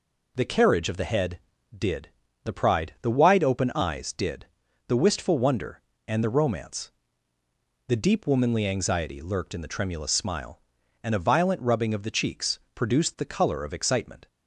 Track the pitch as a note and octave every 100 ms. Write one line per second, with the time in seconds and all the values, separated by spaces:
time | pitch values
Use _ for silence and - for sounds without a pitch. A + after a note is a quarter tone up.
0 | _ _ _ - B2 - A3+ F#2 D#2+ F2
1 | E2 A2+ F2+ F2 _ _ _ G2 G#2 C#2+
2 | - _ _ _ A2+ - A#2 F2 E2 -
3 | A#2 B2+ D#3+ G3 C#3+ B2 B2+ E3 F2+ C#2
4 | - - F#2 C2+ - _ _ _ - B2
5 | F#3 - - D3+ B2+ A#2+ C2 - _ _
6 | - A2 A2+ C3 D3+ E2+ - - - _
7 | _ _ _ _ _ _ _ _ - A#2+
8 | C#3 G#3+ - C3 B2 A2+ G2+ F#2+ F#2 F2
9 | D2+ C#2 F2 G2 E2 F2 D#2 - F#2+ E2
10 | D2 - - E2 A#1+ - _ _ _ _
11 | A2 G#2+ F2+ C#3+ F#3 F#3+ B2 A2+ A2 G#2+
12 | G#2 - G2+ - - - _ - A2+ C3
13 | E3+ - - - E3 D2 D2 E2 - B2+
14 | - - - _